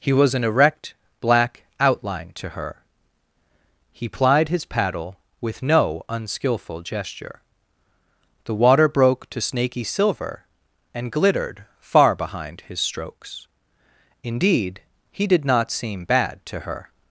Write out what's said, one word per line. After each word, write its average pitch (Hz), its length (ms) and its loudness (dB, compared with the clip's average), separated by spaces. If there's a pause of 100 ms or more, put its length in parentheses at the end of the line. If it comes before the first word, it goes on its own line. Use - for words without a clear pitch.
He 139 100 -2
was 135 220 4
an 123 100 0
erect, 117 520 2 (240)
black 117 440 2 (160)
outline 101 540 -2
to - 160 -10
her; 78 320 -8 (1120)
he 120 160 -8
plied 139 400 2
his 170 160 -4
paddle 92 540 -4 (200)
with 113 220 -6
no 127 480 0
unskilful 110 720 -4
gesture, - 640 -10 (1000)
the 110 100 -4
water 131 320 6
broke 131 420 2
to - 100 -8
snaky 123 440 -4
silver - 600 -4 (460)
and 120 200 -6
glittered 151 540 0 (140)
far 135 360 4
behind 80 480 -8
his - 180 -10
strokes. - 640 -10 (800)
Indeed, 120 580 0 (300)
he 202 160 -4
did 170 180 2
not 123 240 0
seem 98 360 -8
bad 123 420 0
to 87 140 -8
her. 67 280 -10 (220)